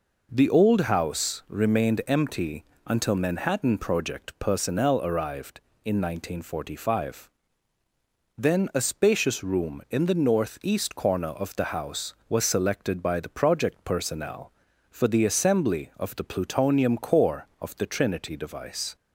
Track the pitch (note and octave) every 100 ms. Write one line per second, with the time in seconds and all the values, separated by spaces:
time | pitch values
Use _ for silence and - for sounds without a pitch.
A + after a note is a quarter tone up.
0 | _ _ _ A#2 C#3 D3+ G#3+ A#3 C3+ G2
1 | D#2+ - - - _ G2 A2 A2 A2+ A2
2 | - C#3+ D3 - E2 D2 _ _ - A#2
3 | - G2 F#2 F2 D#3+ G3+ C3 G#2 - E2+
4 | D#2+ - - _ - G2 - F2+ C#3 C3+
5 | F2 E2+ D#2 C#2+ - - _ _ A2 G#2
6 | F2 E2+ - F2 - D#2+ D2 D2+ - A2
7 | C#2+ - - _ _ _ _ _ _ _
8 | _ _ _ - C#3 F3+ G3 C3+ - -
9 | G3+ A3 C#3 - F#2+ F#2 E2 C#2+ - B2
10 | F3 F3 C3+ A2+ G#2+ - - G#3+ - -
11 | G#2 F#2 E2 - F#2+ - F2+ E2+ D2 C#2+
12 | - _ _ A2+ - G2 F#2+ G2 - F2+
13 | F2+ F2 - - C#3+ E3 A#2 - - F2
14 | - D#2+ D2 B1+ - _ _ _ _ -
15 | A#2 A2+ G#2+ - F#3 G3 C3 E2 C2+ -
16 | - - - - F2+ - C3+ C#3 B2+ A#2
17 | - E3 G2 C#2+ - _ - - G2+ -
18 | B2+ E2+ - D2+ D2+ C#3+ B2 - - -
19 | _